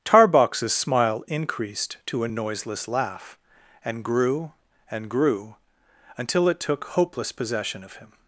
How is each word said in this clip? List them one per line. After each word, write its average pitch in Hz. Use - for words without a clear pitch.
Tarbox's 156
smile 120
increased 151
to 120
a 117
noiseless 107
laugh, 110
and 117
grew 127
and 110
grew 110
until 175
it 175
took -
hopeless -
possession 110
of 98
him. -